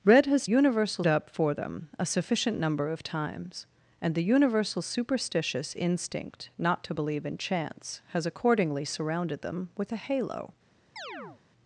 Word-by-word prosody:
Red 240 +8 +10
has 280 -6 +3
universal 220 -5 +4
up 155 -2 +3
for 155 -3 +1
them 165 +2 -8
a 185 - 0
sufficient 190 +7 +1
number 150 -2 0
of 160 -3 -6
times, 160 +3 -6 0.4
and 165 -1 0
the 165 - +1
universal 220 -4 +4
superstitious 170 - -2
instinct 175 0 -4
not 175 +1 +1
to - - -5
believe 150 -2 -3
in 145 - -5
chance 175 -6 -4
has 170 -1 -1
accordingly 170 -9 +2
surrounded 160 +1 -3
them 180 +2 -6
with 205 +2 -5
a - - -2
halo. 265 +5 -4
175 Hz, 145 wpm, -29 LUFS, 155-220 Hz, 0.4 s, Red